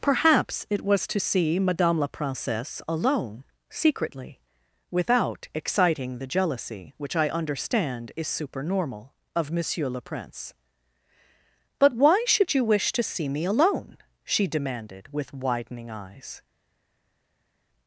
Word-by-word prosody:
"Perhaps 295 +3 +4
it 205 - 0
was 200 -1 +3
to 205 - -2
see 180 -4 +2
madame 180 -3 +2
la 145 - +1
princesse 135 -4 -4
alone, 160 - -1 0.2
secretly, 145 - -1 0.5
without 230 +8 +1
exciting 155 -6 +1
the 135 - -7
jealousy, 130 - -3
which 145 +2 -6
I 155 -2 +3
understand 150 - -2
is 160 -1 -4
supernormal, 145 - -3 0.2
of 160 -3 0
monsieur 165 -4 -1
le 125 0 -5
prince." - - -9 1.2
"But 280 -1 +7
why 300 - +5
should 400 -8 +4
you 265 -2 +3
wish 215 -3 +3
to 240 - +1
see 165 -9 -3
me 145 +4 -2
alone?" 290 - +2 0.3
she 205 - +2
demanded, 125 - -5
with 145 -1 -5
widening 120 -2 -4
eyes. 100 -3 -11
155 Hz, 125 wpm, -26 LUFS, 130-195 Hz, 1.2 s, But